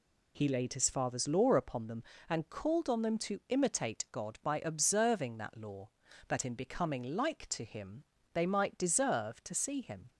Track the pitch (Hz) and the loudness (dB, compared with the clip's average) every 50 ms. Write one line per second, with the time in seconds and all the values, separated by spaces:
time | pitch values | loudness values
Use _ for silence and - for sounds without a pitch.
0 | _ _ _ _ _ _ _ - 143 139 131 123 127 120 - 131 - - - 139 | _ _ _ _ _ _ _ 0 0 2 2 0 -2 -2 -2 0 0 0 2 2
1 | 127 123 120 123 - 147 147 185 233 262 214 135 - - - 123 113 110 113 117 | 0 0 0 -2 0 2 4 6 6 6 6 4 4 0 -6 -6 -4 -4 -6 -8
2 | - - - - - - 165 165 156 _ - - - 302 320 339 320 - 240 226 | -10 -12 -20 -20 -6 -2 -2 -2 -2 _ -10 -2 0 2 2 2 2 0 0 0
3 | 226 220 220 220 - - 208 185 _ - 247 269 277 - - - - 117 104 _ | 2 0 0 0 -2 -4 -6 -8 _ 0 2 2 2 2 2 0 -2 -2 -4 _
4 | - _ - 127 107 107 110 - _ 151 151 151 - 160 160 151 147 - 196 208 | -10 _ -6 -6 -6 -6 -8 -4 _ -2 -2 0 -2 -4 0 2 2 4 4 6
5 | 226 233 240 190 143 120 113 110 107 - - 113 110 104 98 98 98 - _ _ | 4 4 4 2 0 -4 -4 -6 -8 -10 -8 -10 -10 -8 -8 -10 -12 -16 _ _
6 | _ _ - - - _ 147 127 - 127 120 110 127 _ - - 175 160 143 127 | _ _ -20 -20 -6 _ -2 -2 -2 -4 -4 -6 -8 _ -2 -2 -2 0 0 -2
7 | 123 123 156 208 269 330 - _ - - - - 120 - - 110 101 95 101 127 | -4 -4 -2 0 0 -2 -2 _ -8 -8 -6 -6 -6 -8 -8 -10 -10 -10 -12 -16
8 | - _ _ _ _ _ _ 170 170 185 196 196 202 - - - 185 175 - - | -16 _ _ _ _ _ _ 0 0 2 2 2 2 0 0 -2 0 2 2 2
9 | 269 262 170 117 107 110 117 - _ - 175 - - - 285 277 226 - 107 92 | 4 4 2 0 0 -4 -8 -10 _ -6 -4 -4 -4 -2 -4 -6 -6 -6 -10 -12
10 | 90 - _ | -12 -18 _